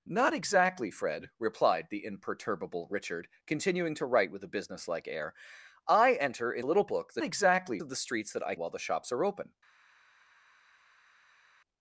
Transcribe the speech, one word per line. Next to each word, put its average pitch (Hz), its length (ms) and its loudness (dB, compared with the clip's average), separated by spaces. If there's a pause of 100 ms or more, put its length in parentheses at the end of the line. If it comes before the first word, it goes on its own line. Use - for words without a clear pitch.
'Not 247 300 2
exactly, 185 560 2
Fred,' 85 480 -4
replied 104 520 2
the 101 140 -6
imperturbable 95 880 -6
Richard, 90 400 -6 (160)
continuing 170 500 0
to 151 120 -4
write 107 240 6
with 98 120 -10
a 95 40 -12
businesslike 87 600 -6
air. 76 280 -6 (520)
'I 226 280 6
enter 120 360 -2
in 120 140 -4
little 175 200 4
book 90 300 -2
the - 100 -2
exactly 185 580 2
of 143 80 -8
the 127 100 -6
streets 110 320 -4
that - 160 -4
I 98 100 -2
while 82 120 -4
the 95 80 -8
shops - 340 -4
are 127 140 0
open. 196 300 -6 (2250)